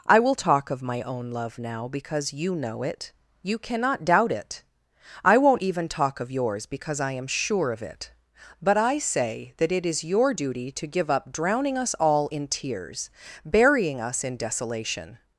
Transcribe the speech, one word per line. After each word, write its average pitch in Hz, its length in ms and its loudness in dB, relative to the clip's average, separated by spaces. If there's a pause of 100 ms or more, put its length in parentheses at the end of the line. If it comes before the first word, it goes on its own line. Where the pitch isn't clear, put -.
I 214 120 10
will 262 160 4
talk 143 340 2
of 131 120 -4
my 123 200 -4
own 123 300 -6
love 117 280 -6
now, 117 280 -6
because 143 460 -6
you 170 220 -2
know 117 280 -4
it. - 300 -8 (300)
You 208 160 -2
cannot 247 460 -4
doubt 180 260 6
it. - 320 -8 (600)
I 202 140 8
won't 269 260 6
even 175 280 -2
talk 139 300 -2
of 123 120 -6
yours, 117 340 -2
because 143 360 -8
I 135 120 -2
am 127 140 -8
sure 170 440 0
of 110 100 -6
it. - 300 -12 (500)
But 202 160 4
I 247 220 2
say 120 580 -2
that 160 140 2
it 180 140 0
is 160 180 -2
your 214 300 2
duty 135 420 -4
to - 140 -8
give 151 220 0
up 135 240 0
drowning 254 460 0
us 247 160 -4
all 147 340 2
in 143 200 -6
tears, 104 640 -8 (340)
burying 196 560 4
us 120 240 -4
in 127 120 -4
desolation. 113 800 -6 (200)